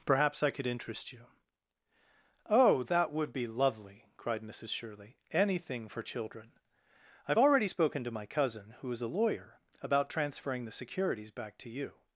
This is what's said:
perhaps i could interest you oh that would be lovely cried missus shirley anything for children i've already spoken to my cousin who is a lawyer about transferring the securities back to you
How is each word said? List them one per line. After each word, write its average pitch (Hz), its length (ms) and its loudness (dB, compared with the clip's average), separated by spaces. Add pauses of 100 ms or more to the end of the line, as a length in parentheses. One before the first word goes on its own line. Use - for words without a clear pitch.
perhaps 143 360 2
i 147 80 4
could 135 160 -4
interest 120 480 -4
you 117 140 -20 (1200)
oh 214 360 8
that 170 300 2
would 151 180 0
be 120 140 -2
lovely 110 720 -2
cried 113 240 -2
missus 110 300 -8
shirley 107 480 -8 (100)
anything 160 580 -2
for - 140 -6
children 113 520 -8 (720)
i've 151 120 2
already 262 300 6
spoken 151 380 0
to 117 80 -4
my 107 160 -6
cousin 110 540 -2
who 127 100 -6
is 117 100 -4
a 117 60 -2
lawyer 139 520 -2 (220)
about 139 300 0
transferring 139 540 -4
the 110 60 -8
securities 120 600 -4
back 107 260 -10
to - 120 -12
you 117 260 -8 (200)